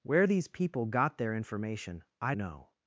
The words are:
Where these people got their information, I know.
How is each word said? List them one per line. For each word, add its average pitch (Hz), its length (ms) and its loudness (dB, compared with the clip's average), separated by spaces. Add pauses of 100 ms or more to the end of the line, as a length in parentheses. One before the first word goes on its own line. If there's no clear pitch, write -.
Where 160 220 4
these 190 220 2
people 139 400 -2
got 127 320 2
their 110 160 0
information, 107 680 -6 (160)
I 127 160 -2
know. 82 360 -8 (140)